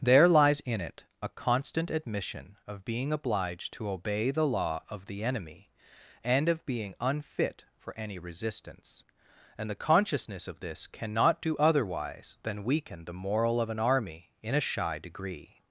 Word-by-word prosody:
There 130 +7 +10
lies 145 -3 +7
in 115 -7 -2
it 85 - -8 0.2
a - - -4
constant 140 +7 0
admission 105 - -4
of 100 -2 -10
being 120 +7 -2
obliged 100 - -2
to 110 - -6
obey 105 +5 -1
the 155 +2 +2
law 80 - 0
of 100 -2 -9
the 100 +1 -7
enemy, 110 -11 -4 0.5
and 130 +7 +4
of 165 -1 0
being 110 -8 -4
unfit 140 +4 -1
for - - -11
any 110 -3 -6
resistance, 90 +6 -4 0.6
and 110 0 -4
the 105 - -3
consciousness 145 - +3
of - - -9
this - - -5
cannot 110 +10 +2
do 160 -1 0
otherwise 145 - +1
than 105 -2 -5
weaken 125 - -2
the 85 - -9
moral 110 +6 +1
of 115 - -1
an 110 - -4
Army 110 -8 +1
in 115 +5 -2
a - - +6
shy 150 - 0
degree. 95 -6 -10
115 Hz, 165 wpm, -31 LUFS, 100-145 Hz, 0.6 s, There